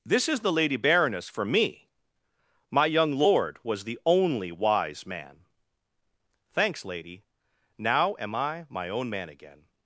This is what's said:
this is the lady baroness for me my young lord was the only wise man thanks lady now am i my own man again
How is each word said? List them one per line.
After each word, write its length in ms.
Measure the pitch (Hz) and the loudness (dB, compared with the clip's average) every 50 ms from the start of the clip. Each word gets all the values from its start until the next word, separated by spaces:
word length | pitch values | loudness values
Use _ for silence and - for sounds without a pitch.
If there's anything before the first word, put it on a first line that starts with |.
| _ | _
this 240 | - 180 254 - | 2 2 2 2
is 120 | 311 311 233 | 0 -2 0
the 120 | - 190 | 0 0
lady 260 | 165 160 160 151 139 | 2 2 2 0 0
baroness 520 | 117 123 143 165 180 165 131 104 90 - - | 0 2 4 4 4 4 2 0 -4 -8 -8
for 160 | - - 104 | -6 -4 -2
me 420 | 101 143 220 220 131 - - _ _ _ _ _ _ _ _ _ _ _ _ _ _ _ _ _ _ | 0 2 0 0 0 -4 -12 _ _ _ _ _ _ _ _ _ _ _ _ _ _ _ _ _ _
my 140 | - 135 151 | 2 2 2
young 280 | 160 156 160 160 151 139 | 4 4 2 2 2 2
lord 460 | 131 151 202 196 131 92 78 - - _ | 4 4 4 4 4 2 0 -6 -8 _
was 200 | 113 110 98 101 | -4 -4 -4 -4
the 160 | 113 117 - _ | -10 -10 -2 _
only 460 | 165 175 185 190 175 139 110 92 87 | 2 4 4 4 2 0 -2 -4 -6
wise 540 | 85 82 104 107 107 101 85 78 76 - - | -6 0 2 2 2 2 0 -2 -8 -12 -10
man 360 | 92 95 85 73 69 71 80 90 _ _ _ _ _ _ _ _ _ _ _ _ _ _ _ _ _ _ _ _ _ | -10 -10 -10 -10 -14 -20 _ _ _ _ _ _ _ _ _ _ _ _ _ _ _ _ _ _ _ _ _ _ _
thanks 320 | _ 165 202 214 165 - - | _ -2 -2 -2 -2 -6 -8
lady 400 | 98 90 85 80 85 87 95 _ _ _ _ _ _ _ _ _ _ _ | -8 -8 -8 -10 -12 -16 -18 _ _ _ _ _ _ _ _ _ _ _
now 380 | - 110 113 123 143 165 196 208 - | -4 -2 0 2 2 2 0 -2 -6
am 140 | 110 104 107 | -8 -6 -4
i 320 | 117 139 147 156 170 165 | -4 -4 -4 -6 -8 -14
my 220 | 139 120 92 90 87 | _ -8 -8 -6 -4
own 200 | 101 120 131 120 | -4 -4 -4 -4
man 200 | 104 98 90 80 | -6 -6 -8 -10
again 360 | 73 71 78 73 71 76 78 _ _ _ _ | -14 _ -20 -20 -20 -20 _ _ _ _ _